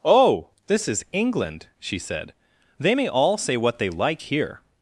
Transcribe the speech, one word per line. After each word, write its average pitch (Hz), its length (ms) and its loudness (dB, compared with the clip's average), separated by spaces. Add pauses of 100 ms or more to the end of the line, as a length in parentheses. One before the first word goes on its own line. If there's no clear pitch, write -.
"Oh, 180 460 4 (160)
this - 220 -2
is 113 240 -4
England," 165 560 -4 (120)
she - 200 -8
said. - 340 -10 (460)
"They 190 160 2
may 262 140 -2
all 160 260 2
say 131 220 -2
what 117 220 0
they 98 100 0
like 117 320 -2
here." - 420 -6 (200)